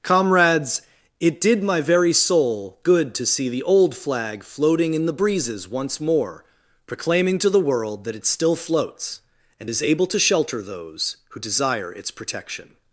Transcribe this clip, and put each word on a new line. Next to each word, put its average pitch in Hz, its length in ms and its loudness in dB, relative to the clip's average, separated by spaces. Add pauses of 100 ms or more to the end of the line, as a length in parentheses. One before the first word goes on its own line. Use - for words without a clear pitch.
Comrades, 175 760 2 (380)
it 165 200 2
did 214 220 4
my 190 180 0
very 170 320 4
soul 120 720 2
good 165 320 4
to 127 100 -6
see 127 260 -2
the 123 120 -4
old 180 340 4
flag 113 480 -6
floating 160 520 0
in 160 100 -2
the 165 80 0
breezes 123 560 -2
once 135 320 -6
more, 139 420 0 (440)
proclaiming 180 500 0
to 196 140 2
the 196 80 4
world 113 460 -2
that 113 100 -6
it 104 100 -14
still 165 300 0
floats - 640 -4 (400)
and 110 100 -10
is 117 160 -4
able 156 240 0
to 196 120 -4
shelter 147 440 0
those 85 540 -10 (140)
who 110 100 -14
desire 110 500 -4
its 98 200 -12
protection. - 580 -12 (240)